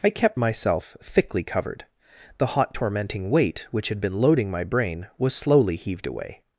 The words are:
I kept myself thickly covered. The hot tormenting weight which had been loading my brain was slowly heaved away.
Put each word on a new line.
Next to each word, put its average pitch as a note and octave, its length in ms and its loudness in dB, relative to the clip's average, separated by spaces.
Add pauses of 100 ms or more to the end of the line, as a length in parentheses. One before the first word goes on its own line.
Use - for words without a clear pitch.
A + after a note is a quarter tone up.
I G#3 60 6
kept G#3+ 300 0
myself A2 640 0
thickly - 400 0
covered. - 420 -6 (520)
The - 180 -2
hot - 180 2
tormenting G2+ 600 -4
weight C3 400 0
which A2 160 -2
had G2+ 140 -4
been F#2+ 180 -2
loading B2 320 4
my F2 140 -4
brain F2 420 -2 (100)
was C3 160 0
slowly B2 440 4
heaved F#2 280 -8
away. A1 360 -8 (180)